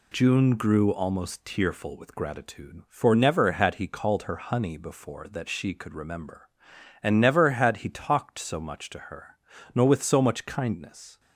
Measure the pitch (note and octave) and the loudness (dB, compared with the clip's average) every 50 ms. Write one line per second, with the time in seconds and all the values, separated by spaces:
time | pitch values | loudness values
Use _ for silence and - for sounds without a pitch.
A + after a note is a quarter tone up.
0 | _ _ - - B2+ B2+ B2+ C3 C3 C3 B2 G#2+ - G#2+ G#2+ G#2 G#2 G2+ G2 - | _ _ -2 2 4 6 6 6 6 4 2 2 2 4 4 4 4 4 2 0
1 | F#2+ F#2+ F#2+ F#2+ F2+ F2+ - - _ - - - F#2+ F2 D#2 - - D2+ - - | -2 -2 -2 -4 -4 -6 -10 -14 _ -10 -2 0 0 0 0 -4 -12 -12 -12 -12
2 | - - - - E2 D2 D2 D2 - - - - C#2+ C#2+ E2+ E2 _ _ _ - | -18 -16 -10 -8 -8 -8 -8 -12 -16 -18 -18 -18 -18 -18 -18 -20 _ _ _ 2
3 | - A#2+ A2 A2+ B2 C#3 D#3+ F3 A#2+ F#2+ E2 - G#2 F2+ - - G2 - - - | 4 4 6 6 4 4 4 4 0 0 2 2 0 0 2 -2 -8 -8 -8 -6
4 | - G#2+ G#2 F#2+ - - E2+ E2 - - A#2+ A#2+ A2 E2+ D#2+ D2 D#2+ D#2+ - - | -2 -2 -2 -2 -4 -8 -10 -10 -6 -6 -4 -4 -4 -6 -8 -10 -14 -14 -16 -14
5 | - - C#2+ C#2+ D2+ D2+ - E2 D#2+ - - - - G2 F2 _ - D#2+ D2+ D#2+ | -16 -16 -14 -14 -16 -14 -12 -12 -10 -8 -8 -6 -6 -8 -8 _ -14 -14 -12 -12
6 | D2+ D#2 E2+ E2 D#2 - - - - _ _ _ _ - - - - - - _ | -10 -10 -10 -10 -10 -14 -16 -20 -20 _ _ _ _ -20 -20 -20 -20 -20 -18 _
7 | - G#2+ G#2+ A2 A#2 B2+ C#3 F3 E3 D3 C3+ A#2 C3+ A#2 A2 - - A2 - - | -2 2 4 6 4 6 6 4 2 2 2 2 0 0 0 -2 -8 -10 -10 -10
8 | - - D3 D3 - - _ - - - - D#2+ D#2 D#2 D2 - - - - D2+ | -2 0 0 0 -2 -6 _ -14 -10 -8 -8 -8 -8 -10 -12 -12 -14 -16 -14 -16
9 | - - D2 - - - _ _ _ _ - - - - _ B2 B2 C3+ C#3+ B2+ | -16 -16 -16 -16 -18 -20 _ _ _ _ -20 -20 -20 -4 _ 4 6 6 4 4
10 | - - - C3+ C3 A#2+ A2 - - - - - C3 A#2 G2+ F2 - - - - | 2 2 2 4 4 2 0 -2 -8 -8 -8 -4 -4 -4 -4 -6 -10 -18 -20 -20
11 | - - - _ _ _ _ | -20 -20 -20 _ _ _ _